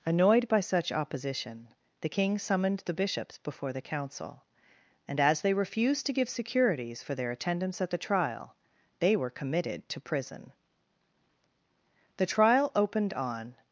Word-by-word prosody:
Annoyed 195 +9 +5
by 220 -2 +4
such 180 -2 0
opposition 135 -6 -4 0.3
the 155 - -2
king 200 +3 +1
summoned 195 -1 0
the 175 - -2
bishops 190 +3 -3
before 140 -2 -6
the 130 - -6
council, 140 - -7 0.6
and 140 +1 -4
as 150 +2 +5
they 195 - +3
refused 225 +8 +1
to 275 - 0
give 255 -2 +1
securities 225 - 0
for 140 - -4
their 125 -2 -3
attendance 175 +8 -3
at 180 - -1
the 175 - -1
trial, 180 -1 -2 0.4
they 200 +5 +5
were 125 - -2
committed 145 +7 -4
to - - -5
prison. - - -6 1.6
The 190 - +2
trial 235 +9 +5
opened 205 0 +2
on 120 -2 -5
180 Hz, 150 wpm, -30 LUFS, 140-205 Hz, 1.6 s, Annoyed